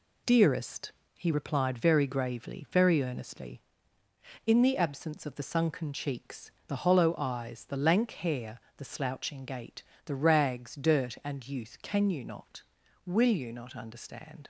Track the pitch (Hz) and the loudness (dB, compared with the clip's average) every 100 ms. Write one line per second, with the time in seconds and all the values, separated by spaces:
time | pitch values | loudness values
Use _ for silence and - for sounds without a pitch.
0 | _ _ - 247 180 120 - - - _ | _ _ 2 6 6 4 -6 -14 -18 _
1 | _ _ 170 147 - 147 131 120 170 156 | _ _ -2 -2 0 0 0 2 4 4
2 | 139 135 127 123 - - - 185 180 160 | 2 0 -2 -4 -8 -12 0 4 4 4
3 | 127 127 - - 127 120 _ _ _ _ | 0 -4 -10 -12 -12 -14 _ _ _ _
4 | _ _ - - - 233 254 262 165 143 | _ _ -20 -6 2 4 4 4 0 -2
5 | 156 151 147 - - 165 165 - 151 139 | -10 -8 -10 -8 -2 0 0 -2 -8 -4
6 | - 123 _ - - _ - 139 180 185 | -4 -6 _ -18 -18 _ -10 -2 4 6
7 | 165 175 139 123 117 117 - 139 147 185 | 4 2 -4 -4 -8 -12 -8 0 2 2
8 | 233 - 180 139 110 113 _ _ - - | 0 -4 -4 -4 -6 -12 _ _ -12 -4
9 | 131 131 - 139 131 127 117 - - _ | -4 -4 -8 -10 -10 -10 -10 -16 -20 _
10 | - 135 160 156 143 123 123 - 156 151 | -8 2 4 6 4 -2 -10 -2 2 4
11 | 123 - 143 139 120 139 110 - - 202 | 2 -6 -8 -8 -6 -8 -8 -14 -4 0
12 | 202 156 113 104 _ - _ _ _ _ | 0 0 -6 -12 _ -20 _ _ _ _
13 | - 185 247 190 120 120 123 117 113 - | -4 2 2 2 -2 -8 -10 -10 -12 -12
14 | - 117 - - | -14 -14 -14 -16